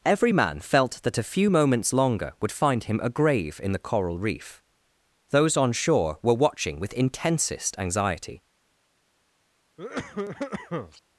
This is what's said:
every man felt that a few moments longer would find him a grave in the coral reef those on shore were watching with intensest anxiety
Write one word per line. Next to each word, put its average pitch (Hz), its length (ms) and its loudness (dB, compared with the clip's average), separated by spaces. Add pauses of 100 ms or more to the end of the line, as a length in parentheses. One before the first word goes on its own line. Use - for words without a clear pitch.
every 208 300 2
man 92 300 2
felt 131 420 0
that - 140 -2
a 113 120 -4
few 202 220 2
moments 143 420 4
longer 123 520 0
would 104 100 -2
find 131 320 0
him 110 180 -2
a 120 60 -2
grave 120 540 0
in 98 100 -2
the 95 60 -2
coral 90 400 -2
reef - 440 -6 (680)
those 156 260 4
on 127 160 2
shore 92 480 0
were 120 140 4
watching 113 440 0
with 95 140 -6
intensest - 880 -2
anxiety 95 640 -4 (2750)